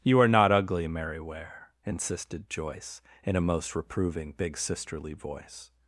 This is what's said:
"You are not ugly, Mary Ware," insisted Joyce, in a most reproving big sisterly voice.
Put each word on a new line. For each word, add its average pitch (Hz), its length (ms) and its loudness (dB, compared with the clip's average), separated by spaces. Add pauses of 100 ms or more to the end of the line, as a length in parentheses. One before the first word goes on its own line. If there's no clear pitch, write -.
"You 127 160 6
are 120 80 8
not 107 240 8
ugly, 95 360 2
Mary 80 320 -4
Ware," 80 500 -12 (160)
insisted 87 640 -6
Joyce, - 520 -8 (240)
in 98 100 0
a 90 60 4
most 85 340 0
reproving 82 560 -2
big 80 260 -6
sisterly 78 560 -6
voice. - 600 -14 (140)